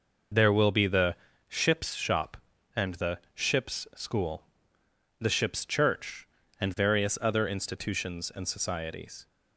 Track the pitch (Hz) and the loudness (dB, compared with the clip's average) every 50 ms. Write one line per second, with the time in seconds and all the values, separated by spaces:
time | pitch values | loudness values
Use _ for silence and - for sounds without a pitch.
0 | _ _ _ _ _ _ 104 110 110 107 101 104 107 104 95 110 104 95 95 92 | _ _ _ _ _ _ 4 6 6 6 8 6 6 6 6 4 2 4 4 4
1 | 92 87 85 _ - _ _ _ _ _ - - - 165 160 160 - - - - | 4 4 2 _ -14 _ _ _ _ _ -6 0 2 2 2 2 -2 -10 -8 -6
2 | - - 98 80 80 - - - _ _ _ _ _ _ _ 117 101 92 87 87 | 0 0 0 0 0 -4 -10 -20 _ _ _ _ _ _ _ -2 -2 -2 -2 -4
3 | 95 87 87 - _ _ _ - - - - 135 - - - - - - - - | -2 -4 -4 -6 _ _ _ -6 -2 0 0 0 -2 -4 -10 -10 -10 -12 -12 -14
4 | - - - 107 90 78 80 82 _ _ _ _ _ _ _ _ _ _ _ _ | -8 -4 -2 -2 -2 -2 -4 -8 _ _ _ _ _ _ _ _ _ _ _ _
5 | _ _ _ _ 110 110 - - 120 104 - - - - - - 147 135 90 - | _ _ _ _ -4 -2 0 0 -2 -2 -4 -8 -8 -6 0 0 2 2 0 -2
6 | - - - - - _ _ _ _ _ _ _ 95 98 92 - 101 101 107 104 | -10 -14 -14 -16 -20 _ _ _ _ _ _ _ -4 -4 0 0 2 2 4 2
7 | 101 101 - - 113 110 104 110 110 - 101 98 - - 95 - - 107 98 - | 2 0 -2 -2 -2 0 0 0 0 0 -2 -6 -6 -8 -8 -6 -6 -4 -4 -4
8 | - 90 87 85 85 - - 98 92 - - - - - 90 82 82 80 80 82 | -4 -6 -8 -8 -10 -10 -8 -8 -6 -6 -4 -4 -4 -4 -4 -4 -6 -6 -8 -10
9 | 82 85 - - - _ _ _ _ _ _ | -12 -14 -16 -20 -20 _ _ _ _ _ _